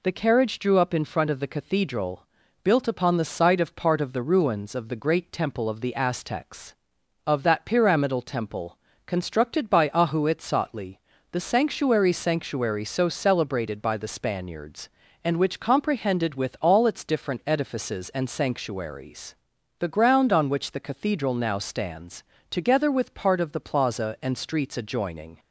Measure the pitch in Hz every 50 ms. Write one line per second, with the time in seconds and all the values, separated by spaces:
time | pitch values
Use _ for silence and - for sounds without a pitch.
0 | - 185 185 - - 226 226 254 262 226 - - - 202 196 185 175 - - 160
1 | 151 - - 165 156 151 147 131 139 135 - 151 - _ 185 202 196 131 123 110
2 | 95 90 92 - _ _ _ _ _ _ _ _ _ 180 220 262 - 233 208 -
3 | 185 175 175 170 160 - - - 170 175 185 180 170 - _ - - 165 160 143
4 | 147 127 131 131 120 143 180 190 165 131 110 101 101 104 - 127 110 113 123 110
5 | - 147 170 180 175 _ - - 165 135 - - 113 110 107 110 120 127 - -
6 | 135 127 120 - - - 117 85 - _ - - - - _ _ _ _ _ _
7 | _ _ _ _ _ 151 151 139 135 175 165 - _ - 220 247 226 202 170 147
8 | 143 131 135 123 - - - 127 110 - - 98 85 85 - _ _ _ _ _
9 | _ - 180 175 180 - - 214 247 240 - 320 247 196 208 175 156 147 - 170
10 | 175 147 143 160 147 151 160 - - - 151 123 98 - - 110 98 92 95 _
11 | _ _ _ _ _ _ - 180 - - - 247 294 294 - - 294 269 240 208
12 | 196 180 175 - - 175 165 165 - - - 131 120 113 107 104 107 - - -
13 | 180 170 - - - 196 196 175 156 139 139 120 113 107 104 104 - 113 110 107
14 | 110 107 - - - 117 101 92 92 90 82 76 76 76 78 - - - _ _
15 | _ _ _ _ _ 170 170 165 185 185 - - - - 247 294 - - 294 226
16 | - 208 185 180 165 160 139 131 131 127 - - - 170 190 214 240 233 190 -
17 | - - 160 143 - - 131 117 _ 151 156 151 135 - - 110 - - 107 92
18 | 90 - - 131 131 127 - - 147 127 120 - - - 101 95 87 78 71 69
19 | 67 73 - - - - - _ _ _ _ _ _ _ _ _ 170 165 - 214
20 | 226 247 269 269 269 240 202 165 147 135 139 139 - - - 143 - - 135 _
21 | - 208 208 156 139 131 123 120 120 113 101 101 - - - - 104 87 80 80
22 | 85 90 - - _ _ _ _ _ _ - 180 160 240 254 277 294 294 269 262
23 | 240 - _ - - 196 185 175 175 147 - 151 _ - - 147 135 123 113 -
24 | 113 110 110 _ - 131 127 - - - 160 156 139 - - 131 110 - - 120
25 | 101 92 82 80 78 80 82 _ _ _